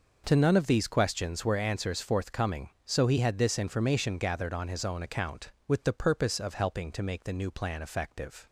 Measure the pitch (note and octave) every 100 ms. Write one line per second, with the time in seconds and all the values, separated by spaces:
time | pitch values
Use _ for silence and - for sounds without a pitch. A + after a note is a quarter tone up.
0 | _ _ - C#3+ D3+ F#3+ D3+ A#2 - -
1 | G2+ - E2+ E2+ A2+ G2+ G#2+ G#2 - F2
2 | - G#2 - - A2 D#2 - _ - -
3 | B2 C3+ A#2+ G2+ A#2 - G2 A2+ A#2+ C#3
4 | - F2+ F#2 F2 F2 F2 F2 F2+ G2+ F2
5 | E2+ - E2+ - - _ - C#3+ - -
6 | - D#3 B2+ - G2+ - F#2+ - E2 -
7 | G2 F2+ - F#2 G2 - F#2+ D#2+ D2+ -
8 | D#2 - C2+ - -